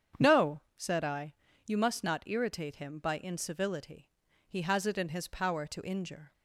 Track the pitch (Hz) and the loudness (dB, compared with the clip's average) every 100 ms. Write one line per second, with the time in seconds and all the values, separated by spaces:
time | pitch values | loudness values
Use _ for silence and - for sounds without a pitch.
0 | _ - 262 302 156 151 _ _ - 170 | _ 4 8 8 6 0 _ _ -2 0
1 | 151 143 147 _ _ _ - 208 233 233 | 0 -4 -8 _ _ _ -2 2 2 2
2 | 180 160 - 226 170 - 151 - 143 151 | -2 -2 -2 -2 -2 -2 -8 -6 -10 -4
3 | 160 156 185 175 - 160 196 165 - - | -2 -2 -4 -6 -6 -2 -2 -2 -8 -18
4 | _ _ _ _ _ 190 170 196 208 196 | _ _ _ _ _ -6 0 2 2 -2
5 | 175 170 - - 185 165 151 - - 190 | -2 -4 -6 -2 0 0 -4 -8 -6 -4
6 | 175 160 147 _ | -6 -10 -18 _